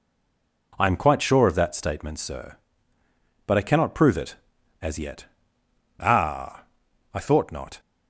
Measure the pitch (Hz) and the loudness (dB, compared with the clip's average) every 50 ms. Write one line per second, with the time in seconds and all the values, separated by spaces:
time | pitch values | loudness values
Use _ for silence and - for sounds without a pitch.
0 | _ _ _ _ _ _ _ _ _ _ _ _ _ _ _ - 98 95 90 - | _ _ _ _ _ _ _ _ _ _ _ _ _ _ _ 0 2 2 2 4
1 | - 143 147 - - - 139 135 120 98 85 92 85 - - - - 82 73 71 | 4 2 2 2 2 2 4 4 4 4 4 2 0 0 -2 -6 -6 -6 -6 -6
2 | - 78 78 - - - 69 62 57 - - _ _ _ _ _ _ _ _ _ | -8 -12 -10 -10 -10 -10 -10 -12 -12 -16 -20 _ _ _ _ _ _ _ _ _
3 | _ _ _ _ _ _ _ _ _ - 101 104 98 - 151 156 151 110 - - | _ _ _ _ _ _ _ _ _ 0 0 0 2 2 2 2 2 0 2 4
4 | 160 139 95 78 65 - - _ _ _ _ _ _ _ _ _ - 80 78 80 | 4 4 4 2 -6 -10 -14 _ _ _ _ _ _ _ _ _ -8 -8 -6 -6
5 | 76 71 - - - _ _ _ _ _ _ _ _ _ _ _ _ _ _ - | -10 -10 -12 -14 -20 _ _ _ _ _ _ _ _ _ _ _ _ _ _ -6
6 | - 98 120 107 85 76 71 67 64 - - - - _ _ _ _ _ _ _ | 0 0 2 2 0 -2 -6 -10 -12 -14 -16 -20 -20 _ _ _ _ _ _ _
7 | _ _ - 95 - - 143 156 - - 82 71 65 - - - _ _ _ _ | _ _ -12 -12 -2 0 0 0 0 -2 -10 -14 -14 -14 -18 -20 _ _ _ _
8 | _ | _